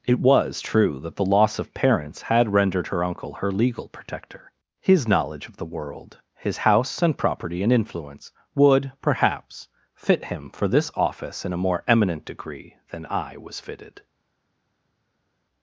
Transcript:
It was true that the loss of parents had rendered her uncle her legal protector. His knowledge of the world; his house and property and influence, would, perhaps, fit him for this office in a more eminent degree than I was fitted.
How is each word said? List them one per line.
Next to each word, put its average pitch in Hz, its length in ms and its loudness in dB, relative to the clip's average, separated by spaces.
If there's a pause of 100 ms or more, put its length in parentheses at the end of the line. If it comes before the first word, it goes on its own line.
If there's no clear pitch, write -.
It 127 140 2
was 120 420 2
true 92 400 2
that 80 140 -8
the 98 100 -2
loss 101 340 4
of - 160 -8
parents 85 480 0
had 117 300 2
rendered 95 340 2
her 87 160 -2
uncle 87 320 -6
her 98 160 -4
legal 101 360 -2
protector. - 640 -14 (280)
His 165 280 4
knowledge 76 400 0
of - 100 -18
the 90 80 -6
world; 80 560 -10 (160)
his - 220 -4
house 110 440 2
and 165 120 2
property 85 460 -2
and 107 100 2
influence, 80 600 -2 (240)
would, 139 380 4 (100)
perhaps, - 640 0 (260)
fit - 320 0
him 73 280 -8
for - 140 -2
this 127 280 2
office 78 500 -4
in 92 80 -2
a 90 100 -2
more 92 240 0
eminent 101 380 2
degree 73 520 -12 (120)
than 80 200 -10
I 76 260 -6
was 80 240 -14
fitted. - 420 -16 (1600)